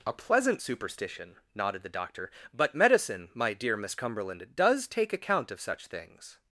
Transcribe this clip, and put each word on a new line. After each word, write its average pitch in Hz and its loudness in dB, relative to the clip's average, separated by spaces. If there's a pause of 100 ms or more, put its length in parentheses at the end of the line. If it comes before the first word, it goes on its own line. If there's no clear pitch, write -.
"A 120 -2
pleasant 247 2
superstition," 92 -6 (180)
nodded 98 -2
the 95 -12
doctor, 92 -8 (200)
"but 147 0
medicine, 143 4
my 117 0
dear 110 0
Miss 101 -6
Cumberland, 104 -6
does 247 4
take 214 -2
account 180 -2
of 92 -10
such - -6
things." - -14 (200)